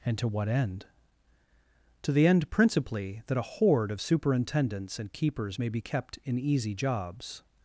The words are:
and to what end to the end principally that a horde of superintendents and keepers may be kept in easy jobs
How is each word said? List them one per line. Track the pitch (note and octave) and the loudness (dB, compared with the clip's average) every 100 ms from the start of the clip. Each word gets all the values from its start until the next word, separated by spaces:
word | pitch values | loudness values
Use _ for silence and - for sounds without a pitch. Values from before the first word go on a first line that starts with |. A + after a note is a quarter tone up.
and | A#2+ A2 | -4 -2
to | A#2 | -2
what | G#2 G#2 | -2 0
end | B2+ A2+ F#2+ - _ _ _ _ _ _ _ _ _ _ _ | 0 -2 -6 -12 _ _ _ _ _ _ _ _ _ _ _
to | - | 0
the | C#3+ | 6
end | D#3+ F#3 D3+ | 6 6 4
principally | - A3 D#3+ B2+ A2 G2 G#2+ - | 4 4 4 -2 -6 -6 -10 -4
that | B2+ | -4
a | |
horde | - - G#3+ C3+ G#2 | -4 2 4 4 2
of | G#2 | -4
superintendents | - E3 C#3+ B2+ B2 D3+ B2+ G2+ F#2+ - | 0 2 2 0 0 0 -2 -4 -8 -10
and | G#2 | -10
keepers | - D3+ C3+ G#2 F#2 | -2 -2 -2 -6 -4
may | A#2+ | -4
be | A2+ | -4
kept | - C#3 - - - | -4 -6 -6 -12 -6
in | B2 | -4
easy | C#3+ C#3+ G#2+ | 0 0 -2
jobs | G2 C3+ A#2 F2+ G#2 - - _ _ | -4 -2 -4 -6 -12 -16 -18 _ _